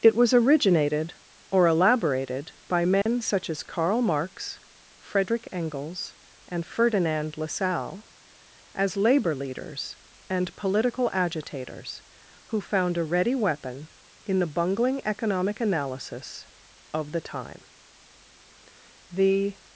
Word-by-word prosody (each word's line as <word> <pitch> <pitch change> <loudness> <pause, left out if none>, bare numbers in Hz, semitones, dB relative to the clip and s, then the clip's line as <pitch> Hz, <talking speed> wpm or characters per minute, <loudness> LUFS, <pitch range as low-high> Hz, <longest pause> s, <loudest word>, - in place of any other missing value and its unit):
It 225 -1 +8
was 240 +1 +5
originated 175 - +5 0.4
or 185 -2 +6
elaborated 160 - +2
by 175 -1 +2
men 200 +6 +2
such 195 -6 -1
as 160 -2 -4
Karl 180 +8 0
Marx, 170 -4 -2 0.4
Frederick 210 +4 -1
Engels, 160 -1 -5 0.3
and 170 -1 -4
Ferdinand 160 -9 +1
Lasalle, 185 +5 -3 0.7
as 195 +1 0
labor 215 - +4
leaders 135 +1 -7 0.3
and 180 -1 -1
political 230 +5 +1
agitators, 160 -8 -4 0.5
who 220 -2 -2
found 180 -4 0
a 170 - +1
ready 180 - +1
weapon 150 - -2 0.4
in 190 -2 +1
the 180 - +2
bungling 195 - 0
economic 205 -2 -1
analysis 145 - -3 0.5
of 155 -1 -3
the 170 - -2
time. - - -10 1.5
The 195 +2 +2
185 Hz, 110 wpm, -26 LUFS, 155-210 Hz, 1.5 s, It